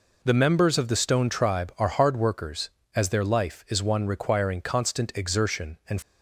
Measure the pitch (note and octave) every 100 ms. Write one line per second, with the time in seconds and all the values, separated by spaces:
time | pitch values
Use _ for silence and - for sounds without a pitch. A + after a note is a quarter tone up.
0 | _ _ B2+ B2 C#3 E3+ F3 D3+ A#2+ A2+
1 | - B2+ B2 - A2+ F#2 F2+ - G#2 -
2 | C#3 B2 A2+ G#2 D#2+ D#2+ - _ _ -
3 | G2 G#2+ G2+ A2+ F2+ - - G2+ G2+ G#2+
4 | G2+ G2 - G#2+ G2 F#2 - B2 A#2+ -
5 | A#2 - F2+ F#2+ G#2+ - D#2+ D#2+ - G2+
6 | - _